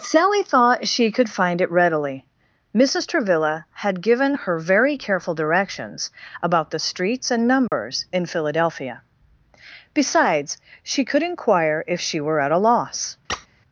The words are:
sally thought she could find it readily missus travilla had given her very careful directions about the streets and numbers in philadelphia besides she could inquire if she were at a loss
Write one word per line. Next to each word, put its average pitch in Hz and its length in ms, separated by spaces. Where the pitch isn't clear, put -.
sally 381 380
thought 240 460
she 226 240
could 233 180
find 180 320
it 175 80
readily 156 560
missus 269 320
travilla 160 640
had 196 320
given 240 320
her 180 260
very 202 380
careful 190 380
directions 156 760
about - 280
the 160 100
streets 214 500
and 233 160
numbers 196 640
in 180 140
philadelphia 156 760
besides 196 640
she - 220
could 285 180
inquire 180 640
if 175 140
she - 180
were 151 220
at 139 100
a 160 60
loss 208 600